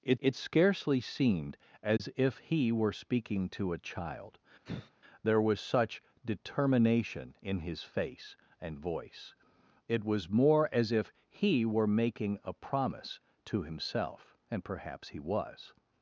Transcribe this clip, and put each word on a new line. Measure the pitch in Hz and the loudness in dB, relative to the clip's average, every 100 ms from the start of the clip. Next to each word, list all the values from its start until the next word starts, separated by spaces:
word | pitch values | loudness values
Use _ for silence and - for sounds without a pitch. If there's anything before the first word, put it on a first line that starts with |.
It | - 127 | 0 2
it | 131 | 2
scarcely | - - 160 190 190 - 135 | -2 0 4 4 2 0 0
seemed | - - 131 87 73 - _ - | -2 0 2 2 -2 -10 _ -8
as | 107 110 - - | 0 0 0 0
if | 131 - | 0 0
he | - 165 117 | -2 2 2
were | 113 107 | 2 0
speaking | - - 123 - 101 90 | -2 -2 -2 0 -2 -2
to | - 98 | -2 -4
a | 82 | -4
child, | - - 80 104 101 _ _ - - - - _ - - | -6 -8 -8 -8 -14 _ _ -20 -12 -12 -12 _ -20 -4
there | 110 110 | 2 4
was | 110 104 | 4 0
such | - 131 113 - _ _ | 2 0 0 -4 _ _
determination | 113 104 - - 139 127 113 117 107 - 65 - | -6 -6 -4 0 2 6 6 4 0 -8 -14 -12
in | 98 95 | -4 -4
his | 80 78 | -4 -8
face | - - 78 - - - _ _ | -6 -4 -4 -8 -20 -20 _ _
and | 85 73 | -10 -8
voice; | 85 80 58 - - _ _ _ _ _ - | -6 -6 -8 -18 -20 _ _ _ _ _ -4
it | 117 | -2
was | 104 107 82 | 0 -2 2
more | 107 143 151 151 | 4 6 4 4
as | 120 107 | 0 2
if | 113 110 _ _ | 0 -2 _ _
he | - 208 139 | -2 2 2
were | 113 110 107 | 2 2 2
making | 107 117 - 104 101 | 4 2 0 -4 -4
a | - | -8
promise | - - 135 127 - - - _ _ | -10 -4 -2 -2 -4 -14 -16 _ _
to | - 107 | -6 -4
himself | 78 80 - 120 85 - - _ _ | -4 -8 -6 -4 -6 -8 -20 _ _
and | 104 | -8
perhaps | - 90 82 67 - | -6 -8 -8 -12 -14
he | 82 | -12
was. | 73 101 64 - - _ _ _ | -4 -4 -4 -14 -20 _ _ _